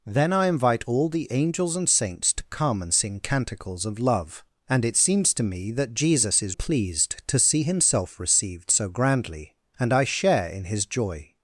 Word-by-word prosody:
Then 145 - 0
I 190 0 +2
invite 125 -10 +1
all 135 +7 -1
the 165 -1 -5
Angels 165 +6 -1
and 180 -2 -4
Saints 100 - +3
to - - -10
come 135 -10 -3
and 85 -1 -5
sing 100 +3 +2
canticles 105 -7 -5
of 110 0 -8
love, 115 -10 -2 0.2
and 130 -2 0
it 115 0 -1
seems 190 -1 +5
to 120 - -2
me 95 0 -6
that 130 0 -4
Jesus 135 - +3
is 95 -3 -7
pleased 95 - -2
to 135 - +1
see 155 +5 +5
Himself 165 - +1
received 90 0 +1
so 105 - +4
grandly, 110 - -3 0.2
and 125 0 -2
I 130 +1 +3
share 190 +8 +1
in 95 -1 -11
His 105 +1 -3
joy. 95 - -6
120 Hz, 190 wpm, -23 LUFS, 95-150 Hz, 0.2 s, seems